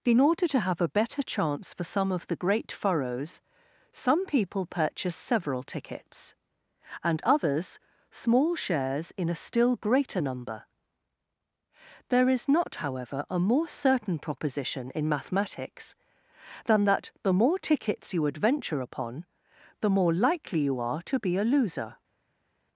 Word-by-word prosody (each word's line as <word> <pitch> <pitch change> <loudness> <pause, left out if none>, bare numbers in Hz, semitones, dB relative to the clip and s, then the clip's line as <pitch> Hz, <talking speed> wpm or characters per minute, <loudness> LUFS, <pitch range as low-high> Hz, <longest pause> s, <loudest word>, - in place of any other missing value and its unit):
In 240 0 +5
order 335 +6 +5
to 275 -4 +2
have 185 -2 -1
a 170 - +2
better 225 - 0
chance 160 - -2
for 175 - -5
some 195 +2 0
of 180 -2 -3
the 170 - -2
great 200 +7 0
furrows, 145 -5 -2 0.5
some 360 +5 +2
people 205 - 0
purchase 170 +2 -2
several 150 - -1
tickets; 130 - -8 0.7
and 165 -2 +1
others, 180 - +2 0.3
small 265 +9 +3
shares 150 - -1
in 180 -5 -2
a 170 -1 -2
still 240 +1 +3
greater 245 -2 +1
number. 125 -8 -4 1.4
There 250 +1 +4
is 260 0 +1
not, 325 +5 +2
however, 135 -1 -4
a 180 -1 0
more 250 - +3
certain 260 - +1
proposition 140 -3 -4
in 155 -1 -1
mathematics, 180 +8 -3 0.7
than 215 -2 +5
that 200 -1 +2
the 190 - +3
more 245 - +4
tickets 275 - -1
you 155 -4 +2
adventure 210 - 0
upon, 125 +5 -7 0.5
the 210 - +2
more 185 -4 +4
likely 245 - +1
you 140 -3 +1
are 120 +7 -2
to 265 - +1
be 185 -6 -1
a 200 - +1
loser. 225 - +1
185 Hz, 140 wpm, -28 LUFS, 150-245 Hz, 1.4 s, In